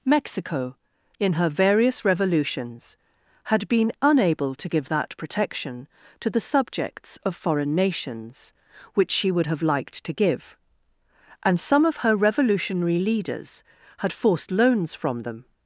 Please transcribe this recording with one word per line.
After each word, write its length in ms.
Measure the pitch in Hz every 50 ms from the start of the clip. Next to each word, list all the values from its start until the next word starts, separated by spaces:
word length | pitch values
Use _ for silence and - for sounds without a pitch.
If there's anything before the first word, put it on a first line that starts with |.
| _
Mexico, 680 | 262 294 302 - - - 196 170 - 175 135 127 127 127 _ _ _ _ _ _ _ _ _
in 140 | 208 190 165
her 160 | 165 180 160
various 540 | 147 190 190 196 202 214 233 254 247 - -
revolutions, 960 | 202 185 175 196 190 175 156 143 - - 139 123 120 117 117 - - - _ _ _ _ _ _ _ _ _ _
had 220 | - 220 214 202
been 240 | - 240 226 220 226 - _
unable 540 | - 285 302 269 202 175 160 - 143 135 135
to 140 | - - 165
give 200 | - 156 135 -
that 260 | 160 151 - - -
protection 720 | - 160 151 - 202 214 - - - - 147 123 123 - _ _ _ _ - _ _
to 100 | - 220
the 100 | 180 233
subjects 800 | - - - 277 247 - - - 131 - _ - - - - - _
of 120 | 190 175
foreign 400 | - - 175 156 147 147 143 151
nations 760 | 175 190 196 170 - - 139 117 113 110 113 127 - - - _ _ _ _ - - - - _
which 180 | 208 185 -
she 200 | - - - 190
would 160 | 180 175 165
have 140 | 151 160 143
liked 420 | 165 160 147 139 - - - - _
to 100 | - 143
give, 440 | - 214 180 131 - - - - _ _ _ _ _ _ _ _ _ _ _ _ _ _ _ - _ -
and 160 | 196 185 170
some 260 | - - 277 285 311
of 120 | 330 302
her 180 | - - 226 220
revolutionary 840 | 202 208 208 214 - 277 233 202 185 - - 190 180 175 170 170
leaders 680 | 170 185 214 226 220 180 - 120 117 - - - - _ _ _ _ _ - - -
had 120 | - 185
forced 400 | - - - 226 175 156 - -
loans 440 | 185 196 233 254 247 214 170 156 -
from 240 | - - 147 123 120
them. 260 | 110 120 113 113 123 _ _ _ _